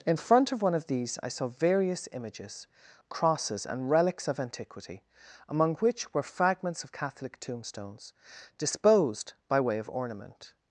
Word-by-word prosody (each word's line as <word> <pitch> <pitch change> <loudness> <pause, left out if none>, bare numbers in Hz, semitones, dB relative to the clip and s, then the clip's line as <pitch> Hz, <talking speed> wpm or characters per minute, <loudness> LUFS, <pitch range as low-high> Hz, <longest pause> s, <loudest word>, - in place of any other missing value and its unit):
In 165 0 +3
front 250 - +5
of 245 -6 -3
one 185 -3 +3
of 165 -1 -2
these 125 -3 -3
I 125 - -6
saw 130 +2 -4
various 180 +7 +1
images, 115 -5 -11 0.4
crosses, 155 -11 0
and 130 +1 -5
relics 170 +3 +3
of 145 -1 -2
antiquity, 125 -3 -10 0.4
among 160 +2 +2
which 235 +6 0
were 145 - -1
fragments 180 -1 0
of 145 - -19
Catholic 135 -3 -8
tombstones, 110 -4 -11 0.4
disposed 155 - +3
by 135 - +3
way 120 -5 0
of 110 - -7
ornament. 120 -5 -9
150 Hz, 150 wpm, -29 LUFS, 125-180 Hz, 0.4 s, front